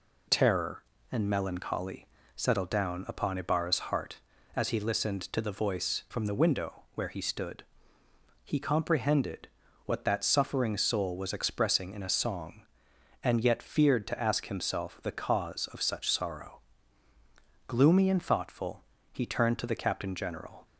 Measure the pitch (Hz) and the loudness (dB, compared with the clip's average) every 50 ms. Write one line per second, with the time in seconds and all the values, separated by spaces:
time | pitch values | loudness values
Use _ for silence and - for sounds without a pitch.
0 | _ _ _ _ _ - - - 143 117 98 90 85 85 82 - _ _ _ _ | _ _ _ _ _ -2 2 4 6 6 6 4 0 -4 -6 -10 _ _ _ _
1 | _ _ - 117 104 101 101 98 95 95 90 92 - - 98 92 92 95 - - | _ _ -4 -2 0 0 0 0 0 -2 -4 -4 -4 -4 -4 -2 -4 -6 -8 -10
2 | - _ _ _ - - _ - - 135 110 104 92 90 - 104 98 90 90 90 | -14 _ _ _ -20 -20 _ -4 0 0 0 0 0 0 0 0 0 -2 -4 -6
3 | 98 - - - 113 98 95 92 90 - 92 87 87 87 90 - - - - 85 | -6 -8 -6 -4 -4 -2 -2 -4 -2 0 0 0 0 -2 -4 -6 -4 -2 -2 -2
4 | - - - - _ _ _ - - _ - 131 113 - - 110 104 113 110 - | -4 -6 -16 -20 _ _ _ -20 -20 _ -4 -4 -2 0 -2 0 0 0 -2 0
5 | - 110 98 95 - - - 123 110 107 95 - 107 101 95 90 - - - - | -2 -2 -2 -4 -6 -4 -4 -2 -2 -2 -2 0 0 0 0 -2 -4 -4 -6 -6
6 | - _ - 123 107 104 101 107 156 175 131 98 82 80 - - - _ _ - | -8 _ -4 -2 -2 0 2 2 4 4 4 0 -2 -6 -8 -14 -20 _ _ -6
7 | 98 90 - 98 - - - - 95 87 90 - - _ - - - - _ _ | -6 -4 -4 -6 -6 -4 -4 -4 -6 -6 -8 -12 -18 _ -20 -20 -20 -20 _ _
8 | _ _ _ _ _ _ _ _ _ - - 139 - - 156 160 156 - 165 131 | _ _ _ _ _ _ _ _ _ -4 -4 -2 0 2 0 2 4 2 0 2
9 | 104 135 151 147 123 85 80 - - - _ _ _ _ _ _ _ - 117 - | 4 4 4 4 2 0 -4 -8 -14 -20 _ _ _ _ _ _ _ -4 -4 0
10 | - 107 101 - - - - 143 139 - - 135 123 110 107 101 - - - 107 | 2 0 0 2 0 2 2 2 2 2 0 0 0 0 0 0 0 0 0 0
11 | 98 92 90 92 95 95 - 98 - - - - 117 101 - - 95 90 104 104 | 0 0 -2 -4 -4 -6 -4 -4 -4 -6 0 0 0 2 2 -2 -2 -4 -6 -6
12 | 95 92 - - - 120 98 87 80 85 - 101 - _ _ _ _ _ _ _ | -4 -2 -2 -2 0 -2 -2 -2 -6 -8 -12 -16 -20 _ _ _ _ _ _ _
13 | _ _ - _ - 131 120 117 110 120 117 - - - - - 151 143 131 113 | _ _ -20 _ 0 2 2 4 4 4 4 2 -2 -2 4 6 6 6 6 4
14 | 104 - - - 120 110 104 - - - 104 92 - - - 87 87 90 - - | 2 -2 -4 0 0 0 0 0 -2 -4 -4 -4 -2 -2 -4 -4 -4 -6 -10 -6
15 | - 110 - - - - 117 101 90 82 - - - - - - - - 101 - | -6 -6 -6 -4 0 0 0 0 0 -4 -6 -8 -8 -8 -6 -4 -4 -4 -4 -2
16 | - - - - 92 85 78 76 - - - - _ - - _ _ _ _ _ | -2 -4 -2 -2 -2 -4 -6 -8 -12 -16 -18 -20 _ -20 -20 _ _ _ _ _
17 | _ - _ - - - - - - - - - - - 120 117 135 156 180 190 | _ -20 _ -20 -20 -20 -20 -20 -20 -20 -20 -20 -10 -4 4 6 6 8 8 6
18 | 190 190 190 180 - - 123 92 90 - - - 95 90 92 - _ _ _ _ | 6 4 2 0 2 2 2 2 2 -8 -8 -6 -6 -6 -6 -10 _ _ _ _
19 | _ _ - - 123 - - - 120 117 117 - - 117 113 - - 110 95 - | _ _ -4 -4 -4 -4 2 2 2 2 2 0 -2 -4 -4 0 0 -2 0 0
20 | - 98 92 - 101 90 85 - - - - - - _ _ | -4 -6 -4 -4 -4 -6 -6 -8 -10 -12 -14 -16 -20 _ _